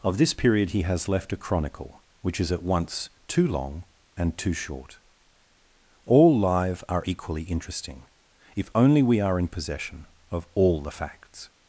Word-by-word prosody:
Of 95 0 0
this 160 -1 +5
period 105 - +2
he 100 - 0
has 90 -1 -2
left 95 -1 -2
a - - -4
chronicle 80 -6 -5 0.2
which - - -4
is 90 -1 -1
at 90 -1 -3
once 90 -2 -2 0.2
too 175 +1 +3
long 70 - -6 0.3
and 85 -1 -2
too 95 -1 -2
short. 65 -5 -9 1.1
All 150 +4 +8
live 90 -2 0
are 90 -3 -2
equally 85 -3 -6
interesting 80 -6 -7 0.5
if - - -5
only 135 +5 +7
we 120 -4 +4
are 95 -2 +1
in 90 - 0
possession 75 -1 -8 0.2
of 85 -1 -6
all 90 -5 +4
the 75 0 -9
facts. - - -12
90 Hz, 165 wpm, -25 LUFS, 85-100 Hz, 1.1 s, All